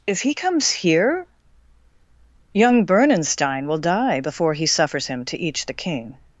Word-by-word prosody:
"If 200 -2 -1
he 275 +3 0
comes 335 -3 +1
here?" 235 - +1 1.3
"Young 235 +1 +5
Bernenstein 155 - +2
will 155 +1 -1
die 185 - 0
before 155 +3 -2
he 160 +1 -4
suffers 150 -2 +1
him 125 -2 -8
to - - -6
each 160 -6 -4
the 130 - -7
king." 135 - -8
170 Hz, 150 wpm, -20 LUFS, 145-235 Hz, 1.3 s, Young